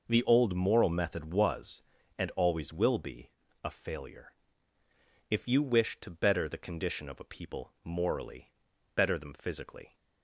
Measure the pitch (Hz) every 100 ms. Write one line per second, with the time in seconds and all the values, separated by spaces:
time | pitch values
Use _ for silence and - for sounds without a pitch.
0 | - 117 120 120 117 90 92 113 98 85
1 | 85 82 76 90 101 117 - - _ _
2 | _ - 92 - 90 82 73 78 120 113
3 | 73 60 - _ _ _ - - - 78
4 | 67 - - _ _ _ _ _ _ _
5 | _ _ _ 107 - 131 143 117 110 -
6 | - 85 104 92 78 80 - 82 87 -
7 | 71 69 - - - 69 62 _ 85 85
8 | 87 73 58 58 - _ _ _ _ -
9 | 95 85 73 - 90 76 - - 50 _
10 | _ _